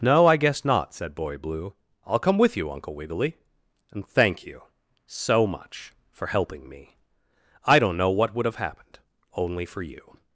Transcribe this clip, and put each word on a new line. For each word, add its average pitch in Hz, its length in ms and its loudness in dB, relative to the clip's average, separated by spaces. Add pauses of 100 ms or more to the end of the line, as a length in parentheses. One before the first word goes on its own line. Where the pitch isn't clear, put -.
"No, 143 240 6
I 160 120 6
guess 147 280 0
not," 117 280 0
said 80 200 -10
Boy 76 240 -6
Blue. 80 360 -8 (320)
"I'll 101 140 -2
come 196 180 2
with 233 200 2
you, 78 140 -4
Uncle 71 240 -12
Wiggily. 82 420 -4 (540)
And 101 160 -12
thank 107 380 2
you, 71 180 -18 (420)
so 113 400 0
much, - 480 -10 (160)
for - 180 -8
helping 78 400 -4
me. 69 300 -20 (680)
I 143 120 6
don't 98 200 2
know 92 120 2
what 101 240 0
would 117 120 -4
have 113 100 -2
happened - 440 -10 (340)
only 87 320 -4
for - 160 -12
you." - 360 -14 (180)